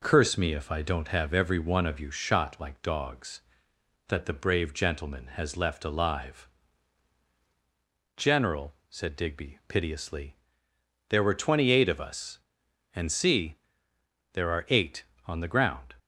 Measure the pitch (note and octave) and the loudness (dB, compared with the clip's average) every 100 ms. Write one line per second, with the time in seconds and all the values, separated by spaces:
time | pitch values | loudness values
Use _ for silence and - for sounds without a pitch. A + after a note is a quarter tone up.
0 | - D3+ A#2 - F2 D2 - D#2 D2+ F2 | 8 6 6 2 0 0 -4 -4 -2 -2
1 | D#2 F2+ D2+ F2+ F2 F2 D#2+ F2+ E2+ D2 | 0 -2 2 2 2 0 2 2 0 -4
2 | C#2+ - - G2 D2 - D2+ C#2 - D2+ | -8 -8 0 2 0 -8 -12 -8 -6 -4
3 | C2+ A#1+ - - _ _ _ _ _ _ | -6 -12 -18 -20 _ _ _ _ _ _
4 | - F#2 - D2+ F#2+ F2+ E2 - F2+ D#2+ | -4 -4 -4 -2 0 0 0 0 -2 -2
5 | D2+ C2+ B1 - D#2 F2 E2+ - D#2+ D2+ | -8 -10 -12 -8 -8 -2 -4 -2 -6 -2
6 | E2+ C#2+ C2 - - _ _ _ _ _ | 0 -2 -8 -18 -20 _ _ _ _ _
7 | _ _ _ _ _ _ _ _ _ _ | _ _ _ _ _ _ _ _ _ _
8 | _ - C#3 D3 A2 D2 D2 _ _ - | _ 0 4 4 2 0 -6 _ _ -8
9 | E2+ C#2+ E2 C#2+ C#2+ - _ G2+ E2 D2+ | -8 -4 -6 -6 -14 -14 _ -2 -2 -6
10 | - D2+ C#2 _ _ _ _ _ _ _ | -8 -10 -10 _ _ _ _ _ _ _
11 | _ G#2+ G#2 G2 - D3+ B2+ B2+ A#2 D2+ | _ 2 4 2 2 4 6 6 4 0
12 | D2 - - - _ _ _ _ _ - | -6 -12 -14 -16 _ _ _ _ _ -6
13 | E2 - F3+ B2+ D#2 - _ _ _ _ | -4 0 2 2 0 -12 _ _ _ _
14 | _ _ _ - E2+ E2+ - B2 D#2+ - | _ _ _ -2 0 0 2 2 2 -8
15 | - _ - E2 E2 B2+ A#2 C2 - - | -20 _ -8 -6 0 2 2 -2 -16 -20